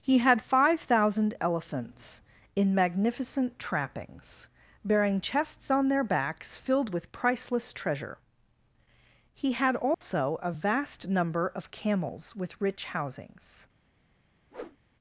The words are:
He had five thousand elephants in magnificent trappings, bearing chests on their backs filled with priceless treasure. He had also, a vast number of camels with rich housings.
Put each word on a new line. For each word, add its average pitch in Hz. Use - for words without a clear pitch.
He 262
had 240
five 294
thousand 214
elephants -
in 196
magnificent 208
trappings, -
bearing 202
chests -
on 269
their 277
backs 151
filled 262
with 170
priceless 247
treasure. -
He 269
had 262
also, 165
a 175
vast 208
number 170
of -
camels 180
with 185
rich 196
housings. -